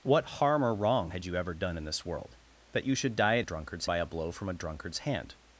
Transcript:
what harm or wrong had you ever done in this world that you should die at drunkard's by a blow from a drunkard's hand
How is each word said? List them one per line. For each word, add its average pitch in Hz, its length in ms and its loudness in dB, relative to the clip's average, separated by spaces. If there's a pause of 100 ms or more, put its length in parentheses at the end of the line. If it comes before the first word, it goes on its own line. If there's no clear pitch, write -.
what 147 220 6
harm 147 380 2
or 117 100 4
wrong 104 380 2
had 90 160 -6
you 87 100 -4
ever 87 180 -2
done 85 240 -2
in 78 80 -6
this 78 200 -6
world 80 320 -8 (360)
that 117 120 -2
you 131 100 2
should 120 220 -2
die 110 220 4
at 113 80 0
drunkard's 82 460 -6
by 87 120 2
a 85 100 2
blow 82 240 -2
from 98 180 -6
a 90 40 -2
drunkard's 82 460 -6
hand 110 360 -4 (240)